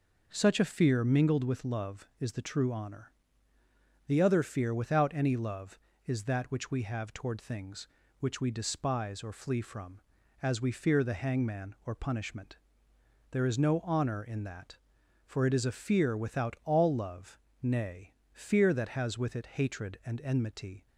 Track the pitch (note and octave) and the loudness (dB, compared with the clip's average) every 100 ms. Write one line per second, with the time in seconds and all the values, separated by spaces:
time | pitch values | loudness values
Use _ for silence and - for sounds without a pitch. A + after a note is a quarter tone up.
0 | _ _ _ - G#3 G3+ F#3 - D#3+ B2+ | _ _ _ 2 4 4 -2 4 6 6
1 | A#2+ C#3 D#3 D3+ B2+ B2+ C3 A#2 G2 G2+ | 4 6 6 4 0 -2 -2 -4 -4 -10
2 | - _ B2+ - - D3 B2+ A2+ G#2 G2+ | -18 _ -6 -6 -4 0 0 -2 -8 -12
3 | G#2+ _ _ _ _ _ _ _ _ _ | -20 _ _ _ _ _ _ _ _ _
4 | - C#3+ F#3+ F#3 C#3 C#3 A#2 A#2 A#2+ D#3 | 0 4 6 4 2 -2 0 -2 2 2
5 | C#3+ D3+ C#3 B2 A2+ G2 F#2+ - _ _ | 2 2 2 2 -2 -6 -10 -18 _ _
6 | - A#2 G#2+ B2+ B2 B2+ - C3 G#2 A2+ | -6 -4 -2 -2 -2 -8 -4 -4 -4 -6
7 | A2 - B2+ A2 - A2 F#2+ G2+ - _ | -8 -6 -6 -6 -6 -8 -8 -14 -16 _
8 | _ _ C3+ - B2+ A#2 - - C#3 B2+ | _ _ -6 -2 -2 -2 -6 -4 -2 -2
9 | G#2 G2 A2+ - - B2 A2+ A2 F2+ G2 | -4 -8 -10 -10 -4 -4 -4 -12 -14 -18
10 | _ _ _ _ C3 A2+ B2+ - E3 D3 | _ _ _ _ -2 0 -2 0 2 4
11 | B2 A#2 C3+ C3 A#2+ G2+ F#2+ - - A2+ | 2 -2 -2 0 0 -4 -10 -12 -10 -6
12 | - A#2 G#2 G2+ G2 - _ _ _ _ | -4 -4 -6 -12 -16 -20 _ _ _ _
13 | _ _ _ C3 B2+ A#2+ D3+ D#3+ F3 D#3+ | _ _ _ -2 0 2 2 2 0 0
14 | C3+ G#2 G#2+ A2 G2+ F2+ - - _ _ | 0 -2 -6 -6 -6 -10 -16 -20 _ _
15 | _ _ _ C#3 C3 C3 B2 - - G3+ | _ _ _ 0 2 4 0 -4 0 2
16 | C#3+ A2 A2+ C#3 A#2 - - D#3 E3+ B2+ | 4 0 -2 -2 -4 -6 0 4 4 2
17 | G2 F2+ F#2+ - _ _ B2 B2 G2+ F2+ | -4 -10 -18 -20 _ _ 0 0 -2 -8
18 | F2 _ _ - - G#3 G3 B2+ A2 C3+ | -18 _ _ -20 0 4 4 4 -2 -2
19 | A#2+ G#2+ B2 B2 - - C3+ - G#2 - | -4 -2 -4 -4 -8 -4 -4 -2 -10 -10
20 | - A#2 C3+ C3 A2+ - G2 G2 _ | -8 -6 -2 0 0 -6 -14 -14 _